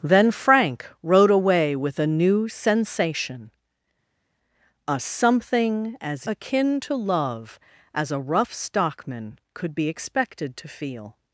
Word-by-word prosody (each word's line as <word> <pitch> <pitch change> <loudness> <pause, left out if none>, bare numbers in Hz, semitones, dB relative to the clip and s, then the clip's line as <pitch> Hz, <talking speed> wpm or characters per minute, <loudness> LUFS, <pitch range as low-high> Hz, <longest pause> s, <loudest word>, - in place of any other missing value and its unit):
Then 195 +8 +6
Frank 210 - +3 0.2
rode 190 +4 +7
away 185 -7 +3
with 140 +1 -5
a 155 - +1
new 185 +8 +2
sensation, 165 - -2 1.4
a 145 -1 0
something 230 - 0
as 145 +7 -7
akin 270 +6 -1
to 290 - -4
love 150 - -3 0.3
as 150 0 -3
a 140 - -3
rough 170 - -1
stockman 135 - -5
could 170 -4 -8
be 155 -1 -2
expected 160 - -4
to 165 - -13
feel. 120 -8 -11
165 Hz, 120 wpm, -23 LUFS, 140-220 Hz, 1.4 s, rode